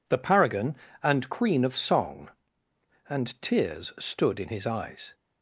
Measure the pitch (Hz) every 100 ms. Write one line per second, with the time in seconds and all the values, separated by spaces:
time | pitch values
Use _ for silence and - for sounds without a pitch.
0 | _ 123 - 196 143 98 123 - - -
1 | 151 143 127 - 240 143 127 - - 160
2 | 80 71 71 _ _ _ _ _ _ _
3 | - 139 120 - - 240 95 78 - -
4 | - - 143 104 92 107 117 110 - -
5 | - _ _ _